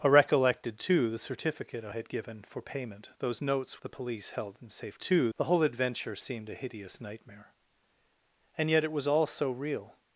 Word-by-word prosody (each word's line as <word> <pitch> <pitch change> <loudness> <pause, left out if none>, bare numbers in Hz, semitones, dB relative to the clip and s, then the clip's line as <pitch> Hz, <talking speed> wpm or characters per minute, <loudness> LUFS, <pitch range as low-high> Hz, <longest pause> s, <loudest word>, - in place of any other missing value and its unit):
I - - +7
recollected, 130 -5 +6
too, 170 -12 +4
the 115 - -3
certificate 135 -4 -4
I 105 - -8
had 115 -1 -7
given 110 -2 -6
for - - -10
payment 115 -7 -8
those 120 -1 -3
notes 135 -2 -1
the - - -8
police 120 -6 -5
held 100 -2 -6
in 115 - -16
safe 105 - -6
too. 150 -12 +4
The - - +2
whole 175 -1 +4
adventure 125 -5 0
seemed 110 +1 -5
a - - -8
hideous 110 -8 -8
nightmare. 105 -1 -13 1.0
And 155 0 +1
yet 160 0 +6
it 155 - -1
was 145 -2 -1
all 155 +2 +5
so 145 -2 0
real. 140 +4 -5
125 Hz, 190 wpm, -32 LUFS, 110-145 Hz, 1.0 s, I